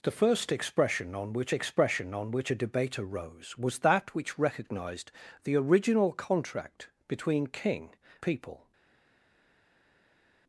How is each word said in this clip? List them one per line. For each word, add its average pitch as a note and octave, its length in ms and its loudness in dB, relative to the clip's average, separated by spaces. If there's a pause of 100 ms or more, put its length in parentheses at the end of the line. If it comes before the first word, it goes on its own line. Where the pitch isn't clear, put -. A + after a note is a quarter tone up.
The - 80 2
first - 400 2
expression - 600 0
on G2+ 180 -4
which B2 220 -2
expression A#2 600 2
on G#2 180 -4
which B2+ 220 -2
a C3 60 2
debate B2+ 420 -2
arose F2 580 -8
was B2 240 -2
that F3 360 4
which - 200 -6
recognised F#2+ 760 -4 (320)
the C#3+ 100 0
original F#3+ 580 4
contract - 800 -4 (160)
between D3 400 0
King B2 480 -4 (240)
people. - 480 -4 (1800)